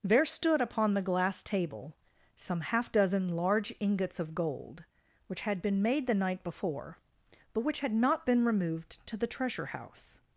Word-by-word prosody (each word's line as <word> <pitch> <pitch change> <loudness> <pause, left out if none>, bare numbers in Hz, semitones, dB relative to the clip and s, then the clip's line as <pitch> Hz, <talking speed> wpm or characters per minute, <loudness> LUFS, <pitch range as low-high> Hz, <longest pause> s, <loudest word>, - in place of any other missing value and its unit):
There 230 +10 +6
stood 320 -1 +2
upon 220 -3 +2
the 200 - +2
glass 185 0 0
table 170 -6 -3 0.4
some 175 -2 -4
half 230 +7 0
dozen 195 -3 +3
large 200 +7 +1
ingots 200 -3 0
of 160 -2 -4
gold, 165 0 -4 0.4
which 185 - -5
had 205 -4 -1
been 200 +1 +1
made 255 +5 +2
the 240 - +3
night 185 -2 0
before, 175 -2 -6 0.5
but 220 - 0
which 300 +5 -1
had 275 -5 -1
not 275 +9 +3
been 245 -1 +4
removed 170 -8 -1
to 225 - -5
the 235 - 0
treasure 255 +1 -3
house. - - -11
205 Hz, 175 wpm, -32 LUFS, 185-235 Hz, 0.5 s, There